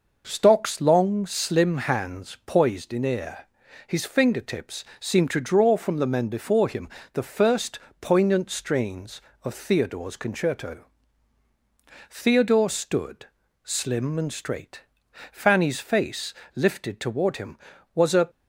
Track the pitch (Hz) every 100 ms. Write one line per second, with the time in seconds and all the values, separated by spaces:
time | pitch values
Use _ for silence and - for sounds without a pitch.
0 | _ _ - - 202 214 214 - 147 175
1 | 190 208 196 - - 165 175 160 135 120
2 | 92 92 95 - - 180 143 95 - 120
3 | 135 120 - - - _ _ - - 165
4 | - - 254 156 - - - - - -
5 | - 190 156 156 123 185 226 214 - 156
6 | 135 127 117 113 - 220 190 101 87 -
7 | - - - - 214 247 - - - _
8 | - 180 196 190 185 - - 143 104 95
9 | 101 - _ _ 127 - - 185 110 90
10 | 87 - 117 - 170 139 90 80 _ _
11 | _ _ _ _ _ _ _ _ _ -
12 | - - 240 247 233 220 214 - - 131
13 | 76 - - _ _ _ - - 131 120
14 | 131 156 156 - - 110 - - _ _
15 | _ - - - 208 196 160 131 - 220
16 | 82 - - - - - 185 - 113 104
17 | 131 117 190 - 104 117 - - _ 165
18 | 165 180 170 _